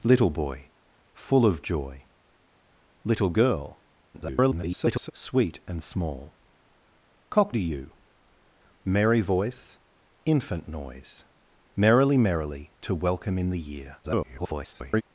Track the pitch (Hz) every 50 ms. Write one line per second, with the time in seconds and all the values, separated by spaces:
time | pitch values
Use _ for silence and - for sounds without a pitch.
0 | - 113 127 120 117 87 76 80 76 69 67 71 69 _ _ _ _ _ _ _
1 | _ _ _ - - - 135 135 120 107 87 73 - - 87 78 67 67 67 67
2 | - _ _ _ _ _ _ _ _ _ _ _ _ _ _ _ _ _ _ _
3 | _ 107 113 - 104 92 80 107 120 131 104 73 71 - - _ _ _ _ _
4 | _ _ - - - - - 117 127 135 - 85 - 85 87 - - 117 - -
5 | - - - - - - - 131 113 85 78 - _ - 87 82 - - - 98
6 | 85 80 71 65 69 - _ _ _ _ _ _ _ _ _ _ _ _ _ _
7 | _ _ _ _ _ _ - 214 202 202 - 113 92 82 76 69 67 - - _
8 | _ _ _ _ _ _ _ _ _ _ _ _ _ _ _ _ _ 95 95 101
9 | 104 110 117 117 98 95 95 90 101 123 - - - - - _ _ _ _ _
10 | _ _ _ _ _ 156 156 143 - - 92 85 - - 80 76 71 65 62 65
11 | - - - - - _ _ _ _ _ _ _ _ _ _ 101 104 110 117 127
12 | 139 139 143 131 117 98 87 80 76 73 73 71 73 _ _ _ - - 95 80
13 | 90 90 92 90 - 104 92 92 90 92 90 87 78 76 71 69 67 69 71 -
14 | - 78 92 - - - - - - - 78 73 69 - - - - - - 110
15 | - _